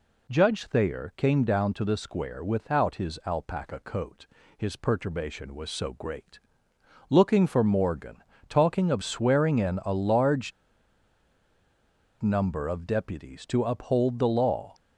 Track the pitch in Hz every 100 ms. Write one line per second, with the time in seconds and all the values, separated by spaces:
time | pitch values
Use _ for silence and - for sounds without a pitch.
0 | _ _ _ 123 208 214 - 123 98 65
1 | 69 - 135 143 113 101 101 98 107 107
2 | - - 67 64 87 110 - 147 107 -
3 | 87 78 - 82 - 82 - - - 104
4 | 73 - - _ _ _ 107 - - 107
5 | 101 85 78 - 69 69 78 - 71 65
6 | 80 71 _ - _ _ _ _ _ -
7 | _ 147 190 208 180 131 110 98 92 78
8 | 58 58 _ _ - 147 165 - 180 120
9 | - - 117 139 156 135 95 92 104 95
10 | 101 113 135 147 - _ _ _ _ _
11 | _ _ _ _ _ _ _ _ _ _
12 | _ _ 110 101 98 78 76 87 85 110
13 | - 82 65 - - 123 113 123 - 123
14 | 127 120 120 117 127 64 - - _